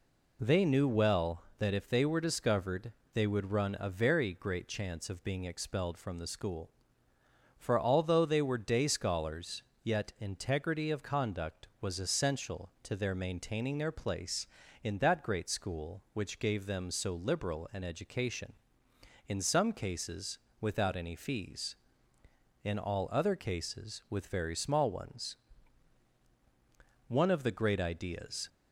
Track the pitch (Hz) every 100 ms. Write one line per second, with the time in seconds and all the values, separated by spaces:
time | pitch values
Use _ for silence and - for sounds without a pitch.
0 | _ _ _ - 113 170 180 135 143 107
1 | 107 95 82 85 - - 104 98 - 123
2 | 147 165 165 - 120 101 92 92 117 -
3 | _ 117 104 101 98 104 101 98 98 92
4 | 117 170 110 85 104 90 - - 98 82
5 | - 90 98 92 90 82 - 101 87 85
6 | - 87 85 - 107 82 85 _ _ _
7 | _ _ _ _ _ _ - 120 117 147
8 | 160 165 160 151 139 123 101 117 143 -
9 | 101 85 78 80 87 - _ _ 113 107
10 | - _ 104 95 - 143 165 156 156 147
11 | - 143 120 87 80 _ - _ 101 92
12 | 92 - 139 139 - 85 - _ - 98
13 | 98 92 92 90 - 110 127 143 156 -
14 | 110 85 92 - - - - - 110 101
15 | 147 175 - 92 - - 101 80 78 92
16 | _ 110 101 - 110 104 98 95 90 -
17 | 101 85 98 165 90 78 82 98 90 82
18 | - - 123 - - - _ _ _ _
19 | - - - 98 92 165 220 208 98 85
20 | - 85 92 - _ _ 110 107 95 90
21 | 85 85 - 123 - - - - _ _
22 | _ _ _ _ _ _ 104 101 - 101
23 | 92 120 190 185 - 87 - - 104 -
24 | _ 101 - 95 82 82 - 147 131 90
25 | - - - - _ - _ _ _ _
26 | _ _ _ _ _ _ _ _ - _
27 | _ 120 185 175 127 101 110 98 87 82
28 | 90 82 - - - _ _